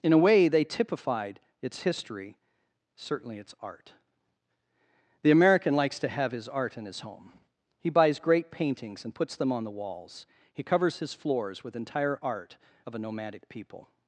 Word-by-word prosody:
In 160 -1 +5
a - - +9
way 185 +2 +8
they 160 -1 +4
typified 130 - -4 0.2
its 130 - -8
history, 105 - -5 0.6
certainly 115 -3 -8
its 105 - -17
art. - - -15 1.3
The 150 - +6
American 175 -1 +7
likes 145 0 +1
to - - -2
have 135 -3 -2
his 120 0 -8
art 130 -4 -4
in 115 - -11
his 95 -2 -10
home; - - -17 0.5
he 170 - -2
buys 155 -4 +5
great 165 0 +2
paintings 125 - -5
and 115 - -10
puts 165 - -4
them 130 - -1
on 120 -3 -3
the 105 - -9
walls. 105 -2 -12 0.3
He - - -9
covers 180 -2 +1
his 160 -4 -7
floors 125 -10 -4
with 120 -1 -12
entire 140 +4 -3
art - - -7 0.3
of 120 -1 -12
a - - -6
nomadic 110 -1 -9
people. - - -17
135 Hz, 175 wpm, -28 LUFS, 110-160 Hz, 1.3 s, a